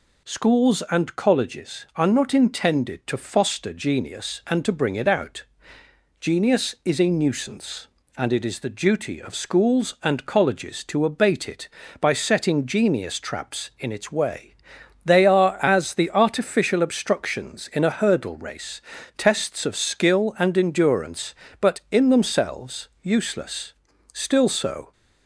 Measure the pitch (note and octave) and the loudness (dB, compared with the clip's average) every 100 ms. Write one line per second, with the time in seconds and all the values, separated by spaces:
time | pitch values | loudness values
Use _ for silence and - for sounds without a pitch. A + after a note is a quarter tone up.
0 | _ _ - - A3 A#3+ B3+ G3+ - F3 | _ _ -16 -2 2 4 2 2 0 -2
1 | E3 - G#3+ D#3 G#2 - - - - - | -2 0 2 2 2 -6 -14 -16 -12 -2
2 | F3 A#3+ C4+ C4+ B3 - F3+ D3 A#2+ E2+ | 2 2 2 4 4 2 0 2 -2 -6
3 | - C3+ - G3+ G3 - G2+ E2 C#3+ C#3 | -8 -8 0 0 0 -2 -8 -6 -2 0
4 | - G2 - - - E3+ F#3+ D#3+ A#2+ G2 | -2 -10 -12 -12 -4 -2 -2 -2 -2 0
5 | D#3 E3 D#2+ - - _ - - _ _ | 0 0 -2 -16 -20 _ -20 -20 _ _
6 | _ _ - E3+ A3 B3+ - - F3+ D3 | _ _ -2 2 2 2 -2 -6 -4 2
7 | F3+ E3+ D3 A#2+ - G#2 - - - _ | 2 2 0 0 -8 -14 -14 -16 -18 _
8 | _ - C3 A#2+ A2+ G2 B2 G#2 F3 G#3+ | _ -4 0 0 -2 -8 -10 -2 0 0
9 | - D#2+ - - - F3 A3+ B3+ G#3+ - | -4 -12 -12 -12 0 2 4 2 -2 -4
10 | D#3+ C3+ - G#3+ D#3+ F#2+ - - - D3 | -2 -2 0 2 2 0 -10 -14 -6 -2
11 | D#3 D#3 G#3+ F3 - - - - - - | -2 2 2 2 -8 -12 -18 -20 -20 0
12 | D3 D3 - G#3+ - D3+ C3 G#3 A3+ B2 | 0 0 0 0 2 0 0 0 2 0
13 | F2+ - - F2+ - - - _ B2+ G#2+ | -4 -10 -8 -8 -8 -12 -12 _ -8 -8
14 | - D3+ C3+ - - _ _ - - _ | -8 -4 -4 -4 -16 _ _ -20 -20 _
15 | - F3+ G3 F#3+ F#3+ F#3+ C#3 F#3+ D#3 - | 4 6 8 6 4 2 2 2 2 -2
16 | E3+ G3 A3+ - - - F#3 F3 E3+ - | 0 4 2 2 -2 0 0 0 -2 -4
17 | - F#3 - - - - - D3 D#3+ - | -2 -2 -2 -8 -10 -14 -6 0 0 2
18 | G#3+ F3 G2 D#2 E2 D2+ - - - - | 2 2 -2 -10 -12 -12 -14 -16 -18 -20
19 | - - G#3 G#3 - - C#3 - - - | -18 2 2 2 -6 -6 -6 -4 -6 0
20 | E3+ F#3 G#3+ - F#3 F#3 F3+ D#3+ D#3+ A2+ | 2 2 0 0 2 2 0 2 2 2
21 | D#2+ E2+ - - - - G3 - _ A3+ | -2 -10 -14 -16 -20 0 0 0 _ 2
22 | C4+ B3+ - - F#2 C#2 B2+ - - _ | 4 4 4 0 -2 -6 -12 -14 -16 _
23 | F3+ A3+ - - - - - _ _ _ | -2 -2 -2 -8 -10 -12 -12 _ _ _
24 | _ - - C4+ A#3+ - - - - _ | _ -12 0 2 2 0 -4 -6 -14 _
25 | _ _ | _ _